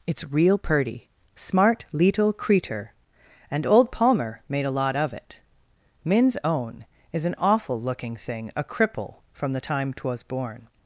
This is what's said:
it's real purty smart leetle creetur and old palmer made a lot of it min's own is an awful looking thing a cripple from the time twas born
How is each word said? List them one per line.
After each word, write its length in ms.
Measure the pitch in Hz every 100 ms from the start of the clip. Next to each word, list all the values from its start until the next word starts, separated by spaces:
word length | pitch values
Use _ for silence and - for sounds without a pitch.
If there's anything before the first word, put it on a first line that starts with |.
| -
it's 160 | 151
real 340 | 147 143 175 196
purty 500 | - 151 127 - _ _ _
smart 500 | - - 185 208 233 -
leetle 400 | 147 180 196 214
creetur 600 | 208 - 196 - 107 107 _ _ _ _ _ _
and 160 | 147 131
old 240 | 214 247
palmer 500 | - 240 214 113 113 _
made 160 | 143
a 60 | 139
lot 240 | 135 135
of 180 | 135 151
it 260 | 113 _ - _ _ _ _ _ _
min's 340 | 156 208 262 240
own 420 | 160 156 117 123 113 _ _
is 120 | 165
an 100 | 165 -
awful 420 | 185 214 - 117
looking 360 | 123 123 120
thing 360 | 113 - 113 110
a 80 | -
cripple 520 | - - 220 - 98 - _
from 220 | - 139
the 80 | 131
time 320 | - 143 135
twas 300 | 127 131 120
born 460 | - 131 123 113 113 _